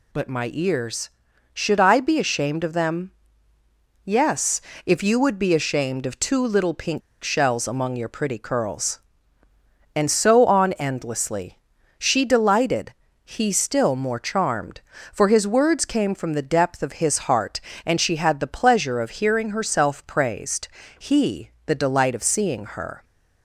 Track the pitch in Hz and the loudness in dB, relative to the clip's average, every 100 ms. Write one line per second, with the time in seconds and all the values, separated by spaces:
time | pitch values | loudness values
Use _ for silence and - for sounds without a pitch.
0 | _ 147 135 127 120 143 190 143 117 - | _ -8 -6 -4 -4 -2 -2 -2 -4 -8
1 | - _ _ _ _ - - 202 190 247 | -10 _ _ _ _ -6 0 4 6 6
2 | 262 311 190 - 143 156 170 170 160 165 | 4 0 0 -2 -2 -2 -2 0 0 -2
3 | 185 _ _ _ _ _ _ _ _ _ | -8 _ _ _ _ _ _ _ _ _
4 | - 214 302 147 - - - - - 175 | -2 0 2 0 -2 -4 -8 -10 -2 0
5 | 196 233 277 196 196 160 - 147 135 131 | 2 2 2 0 2 2 2 -2 -2 -4
6 | 131 - - 269 247 202 180 156 - 156 | -6 -6 -2 0 2 2 0 -2 -6 -6
7 | _ _ - - 139 120 117 131 127 123 | _ _ -4 0 2 0 -2 -4 -4 -4
8 | 113 - 147 117 - 123 104 78 - - | -8 -6 -6 -6 -4 -2 -2 -4 -6 -8
9 | _ _ _ _ _ _ _ _ _ 151 | _ _ _ _ _ _ _ _ _ -4
10 | 151 - 214 226 247 196 190 - 139 131 | -2 2 4 6 6 4 2 -2 -4 -4
11 | 113 113 - 104 87 _ _ _ _ _ | -6 -6 -6 -6 -8 _ _ _ _ _
12 | - 269 247 254 214 202 254 120 - _ | -2 0 2 4 4 2 2 -2 -6 _
13 | _ _ _ - 214 185 - 277 208 131 | _ _ _ -4 -2 -2 0 2 2 0
14 | 135 117 - 196 165 113 92 - _ - | -2 -4 -4 -2 0 -2 -6 -14 _ -20
15 | - - 202 220 202 247 302 311 - 226 | -18 0 4 4 4 2 2 0 -2 -2
16 | 202 190 170 147 139 165 175 - 147 - | -2 -2 -2 -4 2 2 2 0 -10 -2
17 | 160 - - 120 101 - - - - 170 | 0 0 2 0 0 -8 -14 -10 -2 0
18 | - 165 165 143 143 - 247 233 139 120 | 0 0 0 0 -4 2 4 4 2 -4
19 | 113 - 208 226 226 208 214 - 143 139 | -4 -2 0 0 -2 -6 -2 2 0 0
20 | - - 131 104 - - - - - - | -4 -2 0 -2 -8 -8 -10 -18 -20 -20
21 | - 294 208 80 - _ - 143 139 135 | 0 2 2 -2 -12 _ -4 0 2 2
22 | 131 120 - - 202 110 101 - 82 - | 2 0 -2 0 -2 -4 -8 -10 -10 -12
23 | _ _ _ _ | _ _ _ _